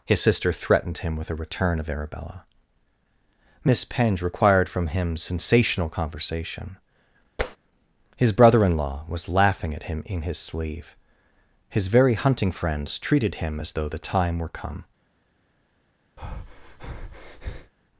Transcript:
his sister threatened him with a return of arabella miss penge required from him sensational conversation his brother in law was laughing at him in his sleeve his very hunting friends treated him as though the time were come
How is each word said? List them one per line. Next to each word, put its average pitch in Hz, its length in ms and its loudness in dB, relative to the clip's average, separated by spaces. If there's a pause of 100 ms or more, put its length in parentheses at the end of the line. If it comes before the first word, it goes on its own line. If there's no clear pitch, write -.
his 101 160 2
sister 95 300 2
threatened - 480 0
him 82 160 -4
with 78 140 -6
a 82 60 -4
return 82 440 -2
of 78 100 -6
arabella 76 540 -10 (1200)
miss 123 200 4
penge 107 380 0
required 92 460 4
from 87 200 -2
him 85 300 -2
sensational 92 720 2
conversation 82 880 -6 (1400)
his 117 160 2
brother 113 320 8
in 87 120 4
law 71 320 -4
was 85 200 -6
laughing 92 460 2
at 78 100 -10
him 78 220 -6
in 87 160 -6
his 80 160 -4
sleeve 78 580 -6 (760)
his 95 180 -2
very 123 260 6
hunting 107 380 0
friends 76 460 -2
treated 120 380 0
him 78 240 -4
as 80 140 -2
though 78 160 -4
the - 100 -6
time 87 400 -2
were 85 100 -6
come - 380 -12 (3250)